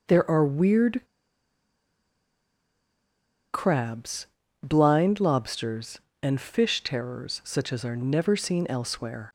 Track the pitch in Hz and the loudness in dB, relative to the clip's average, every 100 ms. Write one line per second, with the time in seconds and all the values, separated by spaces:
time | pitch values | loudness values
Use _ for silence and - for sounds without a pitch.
0 | - 175 - 160 147 143 190 214 240 247 | 4 4 4 2 2 2 4 4 2 0
1 | _ _ _ _ _ _ _ _ _ _ | _ _ _ _ _ _ _ _ _ _
2 | _ _ _ _ _ _ _ _ _ _ | _ _ _ _ _ _ _ _ _ _
3 | _ _ _ _ _ - 196 143 117 113 | _ _ _ _ _ -2 0 0 -2 -8
4 | - - - _ _ _ 139 156 147 151 | -10 -12 -12 _ _ _ 0 4 6 6
5 | 185 202 185 135 113 - 113 113 117 - | 4 2 2 0 -2 -8 -6 -8 -10 -16
6 | _ _ 143 135 - - 233 - - 127 | _ _ -4 -4 -2 0 0 0 -4 -6
7 | 123 123 - - - - - 127 120 120 | -6 -10 -10 -12 -4 -4 -4 -6 -4 -4
8 | 131 151 170 208 - 175 175 127 117 - | 0 2 2 0 0 -2 -2 -4 -4 -8
9 | 117 117 107 | -8 -10 -12